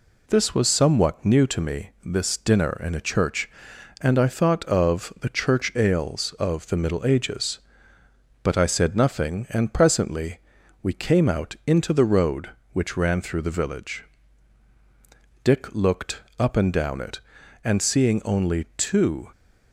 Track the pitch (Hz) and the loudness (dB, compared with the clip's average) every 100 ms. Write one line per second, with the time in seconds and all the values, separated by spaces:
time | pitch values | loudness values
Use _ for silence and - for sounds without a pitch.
0 | _ _ _ 214 - - 123 - 143 139 | _ _ _ 0 2 0 0 4 4 6
1 | 80 - 98 127 131 - 78 71 - _ | 2 2 2 4 4 0 -4 -6 -10 _
2 | 90 90 85 - - 107 78 - 82 80 | -4 -4 -2 -4 2 2 2 -2 -6 -6
3 | - - 78 - - - - - - - | -2 -2 -2 -4 -10 -14 -20 -20 -20 -4
4 | 131 127 131 - 170 165 - 95 85 85 | 0 2 2 2 0 0 0 2 2 0
5 | - - - - - 131 - 123 104 87 | -6 -10 -8 -4 0 0 0 0 2 2
6 | 71 - - - 95 80 - 87 82 85 | -2 -6 -8 -4 -4 -4 -4 -2 -2 -2
7 | 127 131 - - - - _ _ - _ | 0 0 0 -6 -8 -8 _ _ -20 _
8 | _ _ _ _ 95 90 87 - 85 101 | _ _ _ _ -2 0 0 2 0 2
9 | 135 - 76 90 120 117 113 - 165 - | 0 0 -4 -4 -4 -2 -2 2 2 2
10 | 87 80 82 87 _ _ _ _ 95 - | -2 -4 -8 -10 _ _ _ _ -6 -6
11 | - 175 147 80 78 - - 165 156 147 | 0 2 2 0 -6 -8 0 0 2 0
12 | 113 101 82 67 - - _ 92 85 - | 4 4 2 -2 -10 -20 _ -6 -4 -2
13 | 85 90 - 82 80 82 71 67 - - | 0 -2 -4 -6 -4 -4 -4 -6 -12 -14
14 | - _ _ _ _ _ _ _ _ _ | -16 _ _ _ _ _ _ _ _ _
15 | _ - _ _ - 135 - 107 95 92 | _ -20 _ _ 0 0 0 0 0 0
16 | - - _ - 123 110 95 85 73 67 | -8 -12 _ -4 0 2 2 0 -2 -6
17 | 58 - _ - - - 117 101 - 139 | -10 -14 _ -20 -20 -8 -2 0 0 2
18 | 127 107 - 98 90 82 80 - - 202 | 2 0 0 0 0 -2 -6 -8 -2 0
19 | 139 71 - _ _ _ _ | 0 -2 -12 _ _ _ _